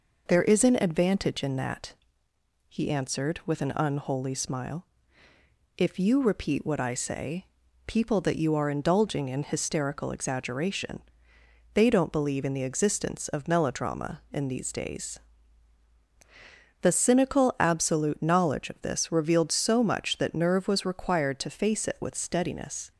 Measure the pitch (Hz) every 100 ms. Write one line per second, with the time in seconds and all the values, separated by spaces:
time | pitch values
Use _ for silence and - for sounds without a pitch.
0 | _ _ - 175 - 208 254 247 190 160
1 | 180 196 139 - 139 131 127 113 - -
2 | _ _ _ _ _ _ _ - 143 147
3 | 131 - 139 175 - 156 139 - 151 143
4 | - 135 135 135 - 131 123 156 _ _
5 | _ _ - _ _ _ _ - 175 -
6 | 190 269 247 - - 139 - 143 123 123
7 | - - 127 175 - _ _ _ - 220
8 | 226 202 170 - 160 151 147 143 151 190
9 | 214 147 135 131 143 156 - 160 139 143
10 | 131 127 - 131 - 127 185 - - -
11 | - _ _ - _ _ _ - 233 220
12 | 156 156 147 139 135 135 131 131 202 -
13 | - - - 147 139 170 143 - 110 64
14 | 57 - _ 143 139 131 - - - -
15 | - - _ _ _ _ _ _ _ _
16 | _ _ _ - - - _ _ 180 -
17 | - 254 262 277 254 - 170 165 - 160
18 | 151 147 156 180 175 123 - - - -
19 | - 165 151 165 165 - - 226 214 -
20 | - - - 160 170 190 185 196 185 -
21 | - 175 143 131 147 - 208 214 - -
22 | - - - 175 180 - - - -